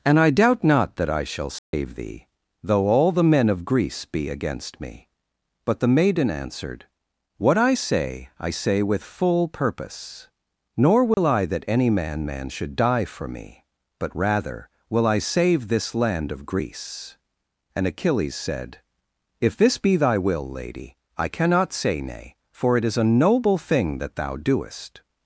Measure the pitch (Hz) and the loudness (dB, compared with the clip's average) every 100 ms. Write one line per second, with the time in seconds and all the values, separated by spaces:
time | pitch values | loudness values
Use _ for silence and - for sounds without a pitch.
0 | - 151 160 143 233 247 160 143 95 - | 6 6 6 6 4 4 4 4 2 -2
1 | 78 76 71 - 71 - _ 76 65 60 | -2 -2 -4 -6 -8 -8 _ -4 -4 -8
2 | 55 53 _ _ _ _ - 104 98 120 | -12 -14 _ _ _ _ 0 2 4 4
3 | 170 175 165 151 113 92 87 127 92 - | 4 4 4 6 4 2 0 0 0 -4
4 | - 80 73 71 80 64 - - 64 55 | -6 -4 -4 -4 -6 -6 -10 -12 -14 -14
5 | _ _ _ _ _ _ - 110 120 131 | _ _ _ _ _ _ -6 0 2 4
6 | 190 170 127 76 65 - 71 62 - _ | 4 2 -2 -2 -8 -10 -10 -12 -16 _
7 | _ _ _ _ 113 185 247 262 - 92 | _ _ _ _ 0 2 2 0 -2 -2
8 | 67 64 65 _ 85 - 117 101 101 101 | -2 -8 -14 _ -8 -4 0 0 2 -2
9 | - - 180 175 170 - 131 - - - | -4 -2 0 2 -2 -2 -4 -4 -14 -14
10 | - - - _ _ _ _ - 139 226 | -18 -20 -20 _ _ _ _ 2 4 4
11 | 240 208 160 113 90 85 - 117 123 101 | 2 2 2 2 0 -2 0 2 2 2
12 | 78 78 73 69 67 - 76 67 120 123 | 0 -4 -4 -6 -8 -8 -6 0 0 0
13 | 98 - 67 62 52 - _ _ _ _ | -4 -8 -10 -10 -14 -20 _ _ _ _
14 | 82 78 98 104 73 57 - _ _ 113 | -8 -2 0 0 -2 -12 -16 _ _ 0
15 | 113 107 - 175 180 165 107 110 - 117 | 2 0 0 0 2 0 0 -2 -2 -2
16 | 117 85 73 71 71 92 64 - - - | 0 0 -4 -6 -4 -4 -4 -10 -14 -14
17 | - - _ _ _ _ _ - 92 87 | -18 -20 _ _ _ _ _ -4 -4 -2
18 | 180 127 73 - - 69 62 - _ _ | 0 0 -2 -4 -6 -6 -8 -16 _ _
19 | _ _ _ _ 117 - 233 - 196 185 | _ _ _ _ -2 2 2 2 0 2
20 | 139 107 92 82 67 65 60 58 65 _ | 2 2 0 -2 -6 -10 -12 -12 -16 _
21 | _ - 82 - 170 175 185 - 120 78 | _ -6 -6 0 2 2 0 -2 -2 -2
22 | 65 58 57 _ _ - 123 123 113 117 | -6 -12 -18 _ _ -2 2 2 0 2
23 | 113 117 170 247 220 190 - 151 85 67 | 4 4 4 4 0 -2 0 0 0 -4
24 | 69 - 71 67 - 127 58 - - - | -8 -6 -6 -4 0 -2 -2 -14 -18 -20
25 | _ _ | _ _